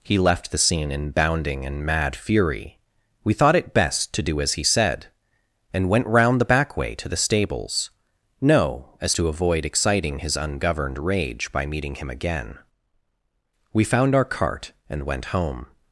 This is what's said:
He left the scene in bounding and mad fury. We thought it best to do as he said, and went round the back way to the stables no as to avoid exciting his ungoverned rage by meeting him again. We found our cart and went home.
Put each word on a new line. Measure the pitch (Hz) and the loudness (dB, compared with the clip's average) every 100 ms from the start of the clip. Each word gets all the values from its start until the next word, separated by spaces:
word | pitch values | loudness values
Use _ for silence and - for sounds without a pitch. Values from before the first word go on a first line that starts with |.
He | - 101 | 2 4
left | 90 87 - | 4 2 -2
the | 80 | 0
scene | - 82 73 | 0 0 -2
in | 69 73 | -4 -2
bounding | 73 80 80 73 67 | 0 0 0 -4 -6
and | 67 71 | -8 -6
mad | 76 80 69 | -2 0 -2
fury. | - - 107 85 57 - _ _ _ _ _ | -4 0 2 2 -2 -10 _ _ _ _ _
We | - | -2
thought | - 151 | 4 4
it | 170 - | 4 2
best | - 78 - - | 2 2 0 -4
to | - | -4
do | 78 76 | -2 -2
as | 71 | -2
he | - | -2
said, | 73 - 104 58 - _ _ _ _ _ _ | 0 2 2 0 -10 _ _ _ _ _ _
and | 92 92 | -2 2
went | 113 117 | 2 4
round | 117 120 127 | 6 6 4
the | 117 | 4
back | 127 143 - | 2 2 -2
way | 60 | -4
to | - - | -6 -6
the | - | -4
stables | - 107 101 64 50 - - _ _ _ _ _ | 0 2 0 -4 -4 -6 -8 _ _ _ _ _
no | 135 151 76 62 - _ | 4 6 4 -2 -14 _
as | 85 | -4
to | - 85 | 0 0
avoid | 78 90 80 76 | 0 0 0 -2
exciting | - 107 101 80 69 | -2 0 0 -2 -6
his | 76 71 | -6 -4
ungoverned | 73 69 87 76 69 67 | -4 -2 -2 -2 -4 -4
rage | 80 98 69 55 - | -2 -2 -4 -6 -6
by | - 71 | -4 -4
meeting | 78 71 67 | -6 -6 -8
him | 73 | -10
again. | 62 85 80 55 - _ _ _ _ _ _ _ _ _ _ _ | -6 -4 -6 -8 -16 _ _ _ _ _ _ _ _ _ _ _
We | 107 | 0
found | 107 123 135 | 2 2 4
our | 135 123 | 2 0
cart | - 73 - - _ _ | -2 -2 -4 -14 _ _
and | 73 | -6
went | 69 67 - | -4 -6 -2
home. | 95 80 64 62 _ _ | -2 -2 -4 -12 _ _